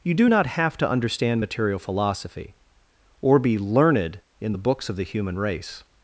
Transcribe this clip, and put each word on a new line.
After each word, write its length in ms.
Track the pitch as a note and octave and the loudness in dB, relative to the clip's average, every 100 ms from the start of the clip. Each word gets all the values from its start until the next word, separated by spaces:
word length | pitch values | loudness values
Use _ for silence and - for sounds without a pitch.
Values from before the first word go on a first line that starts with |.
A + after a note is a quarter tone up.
You 100 | F3+ | 0
do 140 | E3+ A#3+ | 4 4
not 200 | A3 D3 | 4 2
have 300 | - E3 - | 0 -2 0
to 120 | D#3 | 0
understand 520 | B2+ A#2 - A#2+ A#2 | 0 -2 -2 0 0
material 400 | G#2+ - G#2+ F#2+ | -2 -2 -2 -2
philosophy 760 | - F#2+ G2+ G2 - - - - _ _ _ _ _ _ | -4 -2 -2 -4 -10 -14 -16 -18 _ _ _ _ _ _
or 180 | C3 C#3 | 4 4
be 180 | B2 G#2+ | 4 0
learned 640 | G2+ A#2 D#3+ B2+ E2 F#2 _ _ | 2 4 4 2 -2 -8 _ _
in 140 | A2 | -6
the 80 | G2 | -2
books 300 | A2+ C3 - | -2 -2 -4
of 80 | F#2+ | -6
the 80 | |
human 340 | F2+ G#2+ G2 F2+ | -6 -4 -4 -4
race. 460 | G#2 F2 - - _ _ | -4 -4 -10 -18 _ _